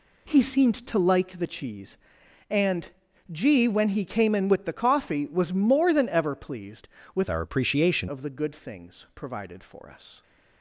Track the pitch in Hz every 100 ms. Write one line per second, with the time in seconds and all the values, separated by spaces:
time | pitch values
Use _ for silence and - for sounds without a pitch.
0 | _ _ - 294 - 269 262 - - 220
1 | 180 185 185 170 175 - 135 104 95 -
2 | _ _ _ _ _ 202 196 175 - _
3 | _ _ - 156 254 285 233 208 214 196
4 | 190 226 220 208 190 190 190 - 240 285
5 | - 147 147 170 165 185 208 277 349 302
6 | 240 165 151 135 - 123 101 104 - -
7 | - - 190 82 85 135 123 143 175 -
8 | - 139 143 131 151 139 - 98 87 -
9 | - - 135 117 95 90 - - - -
10 | - - _ _ _ _